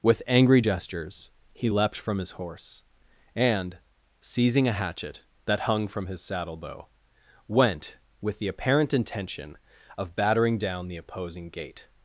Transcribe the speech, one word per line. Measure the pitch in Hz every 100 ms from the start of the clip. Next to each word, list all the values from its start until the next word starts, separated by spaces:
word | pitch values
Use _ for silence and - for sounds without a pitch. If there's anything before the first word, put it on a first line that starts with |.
With | 110 110
angry | - 123 131 131
gestures | 107 90 - 87 80 - - _ _
he | - 117
leapt | 101 104 -
from | - 101
his | 92
horse, | - 87 82 - - _ _ _ _ _
and | - 127 104 90 87 _ _ _ _
seizing | - - 123 127 127
a |
hatchet | 101 92 - 76 - _ _ -
that | 104
hung | - 107 104
from | 107 87
his | 90
saddle | - 92 82 80
bow, | 73 - - _ _ _ _ _ -
went | 110 123 78 - - _ _
with | 104 101
the | 101
apparent | - 131 143 151
intention | 131 110 107 92 - 73 73 _ _ - -
of | 90
battering | 95 104 110 117 113
down | 98 90 90
the | 85
opposing | - - 87 85 85
gate. | 85 71 - - _